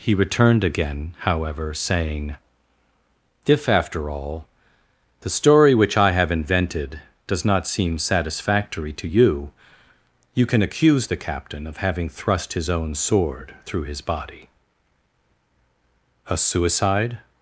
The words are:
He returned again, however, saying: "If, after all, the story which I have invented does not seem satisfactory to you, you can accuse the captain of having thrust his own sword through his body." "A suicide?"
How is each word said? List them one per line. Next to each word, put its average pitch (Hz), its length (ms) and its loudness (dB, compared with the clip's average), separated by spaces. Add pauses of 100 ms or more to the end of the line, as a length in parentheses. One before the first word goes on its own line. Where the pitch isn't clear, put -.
He 110 120 2
returned 113 480 4
again, 78 560 -4
however, 78 560 -4
saying: 76 600 -4 (1080)
"If, 143 240 2
after 82 400 0
all, 73 380 -8 (720)
the - 100 -8
story 147 460 6
which 107 200 4
I 101 140 6
have 87 220 2
invented 80 680 -2 (280)
does 92 180 -2
not 98 220 2
seem 82 320 -2
satisfactory 85 920 -2
to - 140 -10
you, 80 460 2 (840)
you 123 120 2
can 113 160 2
accuse 139 460 2
the 87 100 -4
captain 76 500 -10
of 80 120 -12
having 87 320 -2
thrust - 440 -2
his 85 160 -4
own 80 240 -2
sword 76 600 -2 (100)
through 78 200 -6
his 73 140 -10
body." - 500 -8 (1800)
"A 92 100 0
suicide?" 101 800 0 (240)